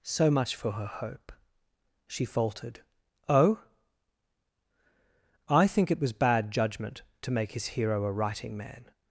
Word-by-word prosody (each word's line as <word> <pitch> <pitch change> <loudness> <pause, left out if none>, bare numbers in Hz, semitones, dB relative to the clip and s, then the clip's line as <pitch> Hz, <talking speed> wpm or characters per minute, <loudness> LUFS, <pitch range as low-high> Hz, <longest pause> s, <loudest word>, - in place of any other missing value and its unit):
So 160 -2 +3
much 130 -5 +1
for 115 - -4
her 105 0 -7
hope! - - -11 0.8
She - - -4
faltered, 110 -2 -4 0.5
"Oh?" 145 +10 +6 1.9
"I 195 - +7
think 195 -3 +1
it 165 - +1
was 140 -4 0
bad 115 -1 +2
judgment 110 -2 -3 0.2
to - - -7
make 110 -4 -2
his 120 +1 -6
hero 110 -3 0
a 100 - -1
writing 105 +1 -4
man. 120 +4 -14
115 Hz, 140 wpm, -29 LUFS, 105-135 Hz, 1.9 s, I